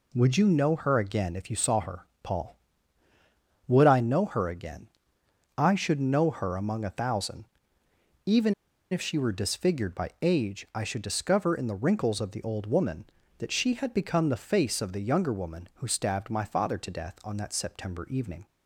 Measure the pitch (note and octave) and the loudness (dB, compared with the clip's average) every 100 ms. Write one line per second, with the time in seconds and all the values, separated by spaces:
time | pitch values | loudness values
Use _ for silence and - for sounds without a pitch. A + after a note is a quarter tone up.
0 | _ B2 B2+ C3 G#3 D#3 C#3+ D#3+ C#3+ C3+ | _ 2 4 6 4 6 4 2 2 2
1 | G2 G#2+ F2+ F2+ - A2 - A2 F2 F2+ | 2 -2 -2 -4 -6 -2 2 2 -2 -12
2 | - _ - F#2 - _ _ _ _ _ | -16 _ -4 -4 -4 _ _ _ _ _
3 | _ _ _ _ _ _ - B2+ D3 C3 | _ _ _ _ _ _ 4 8 8 6
4 | A#2 C#3+ G3+ A#2 F2 F2 E2 D#2 - _ | 4 0 0 -2 -4 -6 -12 -14 -18 _
5 | _ _ _ _ _ - D#3 G3 - D3 | _ _ _ _ _ 0 2 2 0 0
6 | C3+ C#3 D#3+ - F#2+ F#2 G#2 A2 G#2 - | 2 2 2 0 -4 -2 -2 -2 -4 -2
7 | B2 G#2+ - - A2 _ _ _ _ _ | -2 0 -4 -10 -18 _ _ _ _ _
8 | _ _ - A3+ A3 G3+ _ _ _ F3+ | _ _ 2 4 4 -2 _ _ _ -6
9 | - D#3 B2+ F#2+ G#2 - F#3 D3+ G2 - | -2 0 0 0 -4 0 0 0 -2 -4
10 | F2 _ E3+ E3+ G#2 G2+ - A2+ G#2 A#2 | -6 _ 2 2 0 -6 -10 -6 -6 -6
11 | G2+ - - G3 F3 E3+ B2 G2 C3+ G#3 | -6 -6 2 2 2 0 -2 0 0 2
12 | A#2 G#2 G2+ A2+ A2 G#2+ G#2 D3+ C#3 D#2+ | 0 0 -4 -6 -6 -6 0 0 0 -4
13 | - _ _ _ A#2 - B3+ A#3+ B3 G#3+ | -14 _ _ _ -6 -2 -2 -2 -2 -2
14 | - E3+ D#3+ A#2+ - G#3 B2+ - G2 G2+ | 0 2 2 -2 0 0 2 -2 -4 -4
15 | G2+ D#3+ E3 G2+ E2+ D#2+ F2+ _ A#2+ - | 0 0 0 -2 -6 -8 -14 _ -6 -2
16 | G#2+ G2 G#2+ A2 G#2 - G3 G#2+ - E2+ | 0 -2 -2 -4 -2 -2 0 -2 -6 -8
17 | E2 - A2 G2+ G#2 - - - G2 F2 | -10 -10 -10 -8 -6 -6 -8 -8 -10 -8
18 | - C3 A2 D#2 G2 _ | -6 -6 -6 -10 -14 _